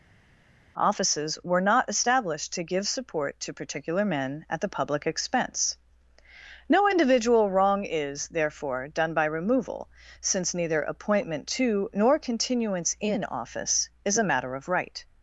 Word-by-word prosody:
Offices 180 -7 +1
were 180 +1 +1
not 210 +6 +4
established 210 - +1
to 180 - -3
give 185 +4 -3
support 265 +4 -3
to - - -7
particular 165 +6 -3
men 145 -4 -3
at 160 - -4
the 205 - -2
public 145 -3 -3
expense. 70 - 0 0.9
No 380 +7 +6
individual 250 - +4
wrong 195 +1 +3
is, 145 -1 -4
therefore, 145 -5 -3
done 160 +1 -1
by 160 -2 +3
removal, 180 +12 -2 0.3
since 185 -4 +1
neither 165 -3 0
appointment 160 0 -2
to 220 -6 0
nor 240 +10 +5
continuance 230 - -1
in 210 -1 -1
office 450 - -1
is 200 +3 +2
a 230 - +4
matter 130 -7 0
of 135 +5 -12
right. 180 - -2
185 Hz, 140 wpm, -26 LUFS, 155-225 Hz, 0.9 s, No